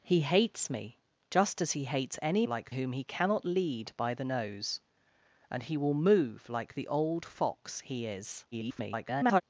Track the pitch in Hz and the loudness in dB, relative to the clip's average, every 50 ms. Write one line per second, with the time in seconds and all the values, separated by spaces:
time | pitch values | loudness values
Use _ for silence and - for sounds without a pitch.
0 | _ - 185 170 147 139 170 196 233 220 - - - - 135 110 104 113 - _ | _ 4 4 4 4 6 4 4 4 4 -2 -6 -6 -4 -4 -6 -6 -10 -14 _
1 | _ _ _ _ _ _ - 165 - - - - 175 156 - 151 139 127 143 135 | _ _ _ _ _ _ 4 4 4 4 2 -2 -2 -2 0 -4 -2 0 0 -2
2 | 135 127 - - - 156 175 214 233 - 117 117 104 - 123 131 131 127 123 135 | -2 -2 -6 -4 -2 0 2 2 2 2 0 -4 -4 -6 -4 -4 -2 -2 -2 -4
3 | 131 - - - 175 190 214 208 - 180 175 190 185 160 131 113 110 - - - | -6 -8 -2 0 2 2 2 0 0 0 0 0 0 0 -2 -4 -6 -8 -4 -2
4 | 117 120 123 120 135 131 131 127 110 104 101 101 101 - - - _ _ _ _ | -2 -2 -2 -2 -2 -2 -2 -2 -2 -4 -6 -8 -6 -6 -8 -8 _ _ _ _
5 | _ _ _ _ _ _ _ _ _ _ - 127 120 - 156 143 143 147 147 147 | _ _ _ _ _ _ _ _ _ _ -8 -8 -4 -2 -2 0 2 2 2 4
6 | 160 190 214 196 147 117 107 107 - - 120 117 113 - - 143 - - 143 147 | 6 6 8 6 6 2 -2 -10 -10 -6 -4 -4 -4 -4 -6 -8 -4 0 0 0
7 | 156 160 165 170 - - - - 165 117 - _ _ - - - - - 135 120 | 2 0 0 -4 -6 -10 -4 -2 -2 -2 -2 _ _ -12 -12 -12 -8 -6 -6 -4
8 | 117 110 101 95 104 - - - - _ 120 113 - 240 - - 110 101 104 110 | -4 -4 -6 -6 -8 -12 -14 -16 -14 _ -8 -6 -6 -6 -4 -6 -6 -4 -6 -6
9 | - - - - 247 247 208 185 _ | -4 -4 -2 2 2 4 4 4 _